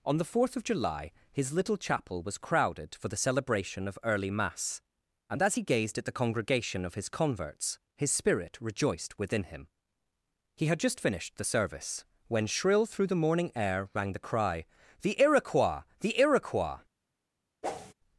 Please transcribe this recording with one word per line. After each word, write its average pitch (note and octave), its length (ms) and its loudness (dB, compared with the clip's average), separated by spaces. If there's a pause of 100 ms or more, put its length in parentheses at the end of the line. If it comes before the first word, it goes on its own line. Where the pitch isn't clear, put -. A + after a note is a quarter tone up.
On C#3+ 140 2
the E3 80 0
fourth A#3+ 300 0
of A#3+ 80 -4
July E2 480 -2 (200)
his C3+ 220 -2
little F#3+ 240 0
chapel G2 460 -4
was G2 160 -8
crowded G2+ 560 0
for - 120 -8
the G#2 160 -2
celebration A2+ 640 0
of G2 160 -8
early G2 280 0
Mass, - 500 -4 (480)
and D3 120 -2
as G3 140 2
he B3 80 0
gazed A#2 380 0
at A#2 60 -8
the - 140 -8
congregation A2+ 680 0
of F2 100 -6
his G2+ 140 -6
converts G2+ 720 -2 (180)
his C#3 160 0
spirit A2 480 0
rejoiced A2+ 580 -2
within G2+ 240 0
him. D2 240 -12 (880)
He D#3+ 120 0
had E3 120 2
just - 220 0
finished G#2 340 -2
the G#2 100 -6
service, E2+ 600 -2 (220)
when A2 180 2
shrill G3+ 400 4
through G3 220 0
the F3 160 2
morning E3 320 2
air G2 400 0
rang G2 180 -2
the F2 160 -8
cry: F#2+ 380 0 (340)
'The - 180 -2
Iroquois! D3 680 4 (180)
The - 180 0
Iroquois!' A2+ 600 2 (1400)